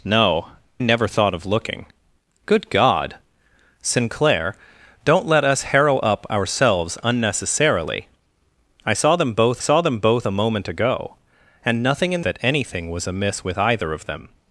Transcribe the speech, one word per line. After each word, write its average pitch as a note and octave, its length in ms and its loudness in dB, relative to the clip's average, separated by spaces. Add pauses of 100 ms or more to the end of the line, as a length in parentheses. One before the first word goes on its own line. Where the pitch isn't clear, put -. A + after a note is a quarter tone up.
"No, F#2+ 440 2 (320)
never A#2 280 2
thought G2+ 260 2
of F2 120 -10
looking. - 400 -4 (600)
Good G#3+ 240 0
God! G2 460 2 (640)
Sinclair, A2+ 760 -2 (480)
don't D#3+ 220 4
let D#3 180 4
us C#3 200 0
harrow C#3+ 340 2
up - 320 0
ourselves G2 760 0
unnecessarily! A2+ 1040 -2 (800)
I G#3+ 80 0
saw D#3+ 220 2
them C#3+ 180 -2
both A#2 280 2
saw D3+ 220 2
them C#3 180 -2
both A2+ 280 0
a G#2 60 -2
moment G#2 360 -2
ago, G#2+ 480 -4 (480)
and A#2 200 -2
nothing D3 280 0
in F3 100 -4
that F2+ 200 -4
anything A#2 480 -4
was F2 180 -6
amiss G2 360 -4
with F#2 140 -4
either G2+ 360 0
of D2 120 -10
them." - 240 -12 (220)